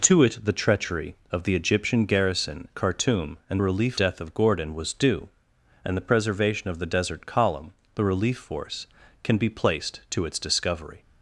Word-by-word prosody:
To 180 -6 +9
it 115 -1 +3
the 105 -1 0
treachery - - 0 0.2
of 90 -1 -3
the 95 - +1
Egyptian 105 +6 +2
garrison 95 -2 +1
Khartoum - - 0
and 95 +1 -1
relief 100 +6 +1
death 95 -2 +2
of 80 -2 -10
Gordon 90 -8 +2
was 80 0 -3
due, - - +1 0.6
and 95 - -2
the 95 -1 -6
preservation 105 -2 +2
of 85 -3 -6
the 90 - -3
Desert 90 -1 -2
Column - - 0 0.2
(the 110 - 0
relief 105 +6 +1
force), - - -8 0.4
can 110 - +3
be 115 - +1
placed 110 - -1
to - - -1
its - - -4
discovery." 80 -4 -1
100 Hz, 170 wpm, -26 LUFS, 90-110 Hz, 0.6 s, To